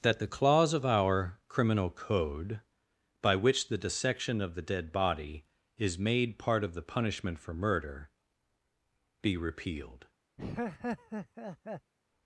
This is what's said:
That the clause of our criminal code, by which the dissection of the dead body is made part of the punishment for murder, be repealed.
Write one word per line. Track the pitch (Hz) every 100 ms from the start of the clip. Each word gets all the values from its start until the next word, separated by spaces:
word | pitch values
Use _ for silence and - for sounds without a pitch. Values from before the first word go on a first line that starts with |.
That | 117 110
the | 104
clause | - 139 151 160
of | 156
our | 131 110 95 95 90 - _
criminal | - 117 107 90
code, | - - 104 78 73 95 110 _ _ _ _ _ _
by | 104
which | 95 117 131 -
the | 104
dissection | 92 - 131 123 - 113
of | 95
the | 85
dead | 82 92 82
body | 98 95 78 76 76 _ _ _ -
is | 104 85
made | 104 120 120 104
part | - 113
of | 101
the | 87
punishment | - 123 113 - 92 82
for | -
murder, | 82 104 87 76 69 73 _ _ _ _ _ _ _ _ _ _ _
be | 107
repealed. | 90 82 - 95 76 62 58 - _ _ - - - 233 151 240 214 - 214 175 - 220 165 226 190 _ _ _ _